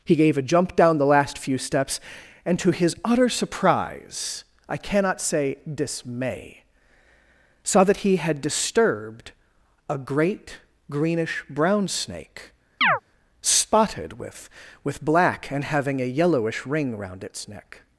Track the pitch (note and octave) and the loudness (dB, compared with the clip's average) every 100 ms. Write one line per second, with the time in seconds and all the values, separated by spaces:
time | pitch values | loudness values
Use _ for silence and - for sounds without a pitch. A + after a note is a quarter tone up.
0 | - D#3 D#3 C#3 C3 E3+ F#3 - E3+ D#3+ | 4 4 6 4 2 2 2 4 4 6
1 | C#3 C#3+ C#3 - - C3 - D3 C3+ - | 6 4 4 -6 -4 -4 -2 -2 -2 -6
2 | - - - - - F3 F#3+ D#3+ F3 - | -10 -20 -20 -10 -2 0 2 2 0 0
3 | G#3+ B3 B3 - G3 - F#3 B2+ F2+ - | 0 2 2 0 -4 2 2 2 -2 -10
4 | - - - - - _ - C#3+ - G3+ | -14 -10 -10 -10 -16 _ -10 -10 -2 0
5 | F#3+ - - D#3+ C#3 C3+ - D3 C3+ - | 0 -2 -2 -2 -2 -4 -10 -6 -6 -6
6 | B2+ A#2+ B2+ F#2 - - _ _ _ _ | -10 -6 -6 -6 -14 -20 _ _ _ _
7 | _ _ _ _ _ _ - G3+ F#3+ G3 | _ _ _ _ _ _ 2 6 6 4
8 | G3+ F#3 D#3+ D3 C#3+ - - A3+ A3 G#2+ | 2 2 0 -2 -4 -4 0 2 2 0
9 | A2 A2+ - _ _ _ _ _ - D3 | -8 -16 -20 _ _ _ _ _ -8 -8
10 | B2+ C#3 E3+ A3 - - _ _ - C#3+ | -2 0 0 -2 -12 -20 _ _ -8 -2
11 | D#3+ E3+ D#3+ - - C#3 E3 G#3 F#3 - | 0 0 -2 -6 -8 0 2 2 -2 -4
12 | - F2 C#2 - - _ _ _ G#5+ C5+ | -6 -10 -14 -20 -20 _ _ _ 0 0
13 | _ _ _ _ - - - G#3+ A3 - | _ _ _ _ 0 0 4 2 2 -2
14 | D#2+ A#2 G2+ - - - - - C#3+ - | -12 -10 -14 -14 -20 -20 -20 -8 -8 -4
15 | C#3+ E3 E3+ G2+ - C#3 C3+ D3+ C#3 C3+ | 2 4 4 0 -6 -6 -2 -2 0 -2
16 | B2 B2+ F3+ D3 A2 - B2+ D#3 C#3 G#2+ | -2 2 2 2 0 -4 -4 -2 -2 -4
17 | F#2+ F#2 G2 - - G#2 _ - _ | -10 -10 -12 -12 -14 -16 _ -20 _